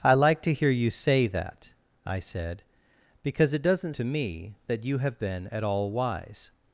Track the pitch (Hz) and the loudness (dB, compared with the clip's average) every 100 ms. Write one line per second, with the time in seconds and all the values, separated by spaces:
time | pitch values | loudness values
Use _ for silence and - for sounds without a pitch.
0 | 135 131 147 160 170 147 147 123 117 - | 6 6 6 4 0 2 2 2 0 2
1 | - 135 117 92 85 - - _ _ _ | 2 4 2 0 -6 -12 -20 _ _ _
2 | - 95 - 92 85 87 _ _ _ _ | -8 -6 -6 -6 -6 -8 _ _ _ _
3 | _ _ 147 - 151 147 160 185 170 143 | _ _ -8 2 2 2 0 0 -2 -4
4 | 120 151 117 82 95 104 - 113 120 139 | -4 -2 -4 -6 -12 -14 -6 -4 -2 -2
5 | 139 120 101 92 92 110 107 101 101 113 | -2 -2 -4 -4 -6 -4 0 0 0 -2
6 | 127 90 - 104 - _ _ | -2 -4 -8 -14 -14 _ _